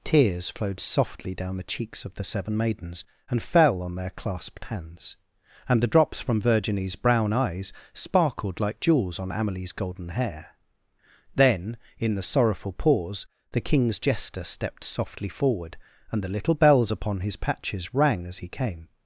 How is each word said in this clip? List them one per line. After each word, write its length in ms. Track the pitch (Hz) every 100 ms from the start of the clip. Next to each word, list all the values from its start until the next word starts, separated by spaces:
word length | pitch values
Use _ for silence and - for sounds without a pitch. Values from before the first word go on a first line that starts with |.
Tears 460 | - 156 113 87 -
flowed 300 | - 101 95
softly 540 | - - 127 - -
down 220 | 92 92 95
the 60 |
cheeks 420 | - - 113 -
of 100 | 98
the 80 | -
seven 340 | 101 104 95 107
maidens, 480 | 113 107 87 87 - _ -
and 120 | 120
fell 400 | - 170 156 92
on 140 | 90
their 140 | 90 92
clasped 560 | - 110 90 - -
hands, 500 | - 107 80 87 - - _ _ _ - -
and 120 | 123
the 60 | 110
drops 320 | 160 151 -
from 220 | - 110
Virginie's 540 | 117 113 101 101 95
brown 380 | - 120 117 107
eyes 380 | 110 117 87 - - -
sparkled 680 | - - 185 156 - 101 90
like 200 | 107 -
jewels 400 | - 156 92 87
on 120 | 92
Amelie's 400 | 92 107 92 90
golden 380 | - 95 90 87
hair. 460 | 87 120 78 73 _ _ _ _ _ _ _ _
Then, 420 | - 135 95 95 120 - -
in 180 | 113
the 80 | 101
sorrowful 500 | - 139 117 104 98
pause, 540 | - 160 120 85 101 - _ _
the 100 | 123
King's 380 | - 143 120 110
Jester 440 | - 123 - 92
stepped 400 | 90 - 95 _
softly 460 | - - 110 - 101
forward, 480 | - 139 101 82 - - _ -
and 120 | 110
the 60 | 92
little 260 | 104 -
bells 360 | 156 151 139 113
upon 300 | 107 107 98
his 160 | 101 -
patches 560 | - - - 98 90
rang 320 | 127 147 98
as 140 | 87 90
he 80 | 87
came. 420 | - 123 82 80 _